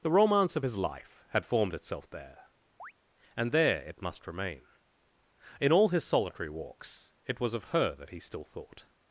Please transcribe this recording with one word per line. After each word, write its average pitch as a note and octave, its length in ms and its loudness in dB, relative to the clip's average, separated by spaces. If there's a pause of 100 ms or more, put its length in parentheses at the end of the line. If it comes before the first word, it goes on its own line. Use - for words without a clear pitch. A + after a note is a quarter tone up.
The D#3+ 80 2
romance G3+ 440 6
of C#3 80 0
his B2 160 -2
life D2+ 520 -4
had - 160 0
formed G#2+ 280 2
itself D#2 380 -8
there, C#2 280 -14 (960)
and A#2 160 -2
there C3+ 280 2
it D2+ 220 -12
must F2 240 -6
remain. F2 360 -6 (960)
In C#3 140 4
all G3+ 160 6
his E3+ 160 0
solitary G2+ 440 0
walks - 640 -12 (140)
it - 160 -6
was A#2 120 -2
of A2 120 -6
her A#2 300 0
that C#2+ 160 -16
he E2+ 80 -10
still D#2+ 260 -10
thought. - 400 -16 (240)